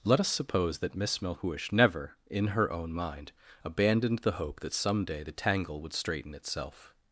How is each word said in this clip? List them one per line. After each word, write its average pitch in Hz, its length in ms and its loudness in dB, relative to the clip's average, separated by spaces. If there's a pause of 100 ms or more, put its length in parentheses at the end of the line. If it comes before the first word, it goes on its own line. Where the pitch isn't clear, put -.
Let 123 160 6
us 196 100 0
suppose 90 500 0
that - 160 -4
Miss 98 240 -2
Melhuish 87 520 -4
never, 92 540 4
in 101 220 0
her 104 240 2
own 85 200 -4
mind, 80 420 -6 (320)
abandoned 110 540 4
the - 200 0
hope 73 220 -4
that - 100 -6
some 101 320 0
day 76 200 -4
the 76 100 -8
tangle 85 500 -2
would 78 120 -10
straighten 76 420 -4
itself. - 580 -10 (180)